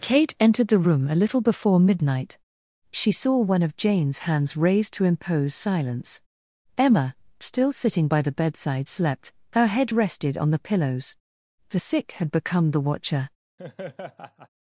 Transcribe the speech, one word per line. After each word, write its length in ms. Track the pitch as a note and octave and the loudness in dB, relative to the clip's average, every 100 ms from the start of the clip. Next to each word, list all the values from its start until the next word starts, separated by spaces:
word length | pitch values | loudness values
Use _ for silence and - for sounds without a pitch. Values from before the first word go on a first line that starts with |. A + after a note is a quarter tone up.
Kate 320 | - C4+ D#4 - | 2 2 2 2
entered 300 | A3 A3 A3 | 2 4 2
the 100 | G#3 | 2
room 280 | E3+ D3 C3+ | 4 2 2
a 80 | |
little 260 | D#3+ G#3 C4 | 0 0 2
before 380 | A3+ - G#3 F3+ | 0 0 2 4
midnight. 600 | F#3 F#3 C#3+ C3 - - _ _ _ _ _ | 4 2 0 -2 -6 -16 _ _ _ _ _
She 200 | - A3 | -2 0
saw 260 | - C4 C4 | 2 2 0
one 240 | G3 F#3 | 2 0
of 160 | E3 - | 0 0
Jane's 420 | G#3+ G3 C#3+ C#3 | 0 2 0 -2
hands 380 | - D3+ C#3+ D3+ | -2 0 0 0
raised 380 | E3+ G3 G#3+ | 2 2 -2
to 100 | - | 0
impose 480 | F#3 E3+ - D#3+ C#3+ | 0 0 -2 -2 0
silence. 680 | - G#3 F#3 C3 B2 - - _ _ _ _ _ | -2 -2 -2 -4 -6 -6 -8 _ _ _ _ _
Emma, 400 | - C4+ F#3+ C3 - - _ | 0 4 4 2 -8 -20 _
still 320 | - - C4 | -4 0 0
sitting 360 | C#4 A#3 - D3+ | 0 0 0 2
by 160 | D3+ | 2
the 80 | C#3+ | 0
bedside, 580 | C#3 D#3+ - D3+ C3 C#3 | -2 -2 -2 -4 -4 -4
slept; 460 | - E3 C3 - _ - | -2 -2 -2 -10 _ -4
her 120 | A#3 A#3 | 0 2
head 260 | G#3+ C4+ | 2 0
rested 460 | A3+ G3+ - D3 D#3 | 0 0 -2 -4 -2
on 140 | D3+ | 0
the 80 | D#3 | -2
pillows. 580 | - G#3 C#3+ B2+ - - _ _ _ _ _ | -2 -2 0 -4 -6 -10 _ _ _ _ _
The 100 | F#3 | -4
sick 340 | - D#4 - - | 0 -2 -4 -6
had 140 | D#3 | -2
become 400 | D#3+ - F3+ D#3+ | -2 -2 0 2
the 80 | D3 | 0
watcher. 500 | C#3+ D3 - C#3+ C3+ _ _ _ F3 - F#3 - D#3 - C3 _ B2 _ | -2 -4 -2 -4 -4 _ _ _ -18 -12 -14 -12 -16 -16 -20 _ -20 _